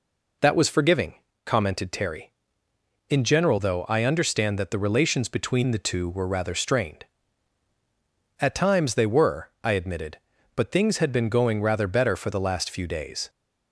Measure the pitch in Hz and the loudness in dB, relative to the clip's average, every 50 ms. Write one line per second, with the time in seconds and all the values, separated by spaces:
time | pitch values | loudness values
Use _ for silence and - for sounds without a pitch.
0 | _ _ _ _ _ _ _ _ - 143 - 170 147 - - 156 147 156 175 139 | _ _ _ _ _ _ _ _ 2 4 4 4 2 2 2 2 4 4 2 2
1 | 101 78 - _ _ _ _ _ _ - - 113 101 98 92 - 101 90 - - | 0 -4 -8 _ _ _ _ _ _ 0 0 2 2 0 -2 -4 -6 -8 -6 -6
2 | 104 87 78 76 - _ _ _ _ _ _ _ _ _ _ _ _ _ _ _ | -6 -6 -6 -10 -16 _ _ _ _ _ _ _ _ _ _ _ _ _ _ _
3 | _ _ 147 139 120 - 147 156 175 165 117 98 95 98 90 87 87 - 110 110 | _ _ 0 0 2 4 2 4 4 4 2 2 2 0 0 -2 -2 -2 0 0
4 | 113 127 156 165 160 - - - 107 104 101 98 98 - - 101 101 101 104 123 | 2 2 0 0 0 0 0 0 0 0 0 -2 -2 -2 -2 -2 0 2 2 2
5 | 160 - - 143 117 - - 117 - - 127 127 123 131 117 101 _ - - 90 | 2 2 0 -2 -4 -2 -4 -6 -4 -2 0 0 0 0 -2 -2 _ -4 -4 -4
6 | 87 85 87 95 95 92 95 92 87 90 87 - - - 143 123 98 78 - - | -4 -4 -4 -4 -4 -2 -2 -4 -4 -4 -6 -6 -2 0 0 -2 -2 -4 -10 -20
7 | - _ _ _ _ _ _ _ _ _ _ _ _ _ _ _ _ _ _ _ | -20 _ _ _ _ _ _ _ _ _ _ _ _ _ _ _ _ _ _ _
8 | _ _ _ _ _ _ _ _ 147 135 - - 175 196 196 185 156 127 - 127 | _ _ _ _ _ _ _ _ -2 -2 0 0 2 2 2 2 2 0 2 2
9 | 113 107 107 147 160 107 69 78 - _ _ _ - 117 104 95 85 92 87 82 | 0 4 4 4 4 4 2 -2 -10 _ _ _ -2 -2 -2 0 -2 -4 -6 -6
10 | 82 76 - _ _ _ _ _ _ _ _ - 117 - - 175 208 220 196 - | -8 -10 -12 _ _ _ _ _ _ _ _ -4 -4 0 0 0 2 2 0 0
11 | 165 143 123 127 117 110 110 120 123 117 107 104 104 107 110 104 104 95 90 123 | -2 0 0 0 0 2 2 2 2 2 0 0 0 0 0 0 -2 0 2 2
12 | 127 117 95 - - 107 95 98 95 95 92 85 - - - - 90 85 85 78 | 2 2 0 -2 -4 -4 -4 -2 -2 -2 -2 -4 -6 -8 -6 -8 -6 -6 -6 -6
13 | 71 65 - - - - _ _ _ _ _ _ _ _ | -6 -8 -10 -10 -10 -12 _ _ _ _ _ _ _ _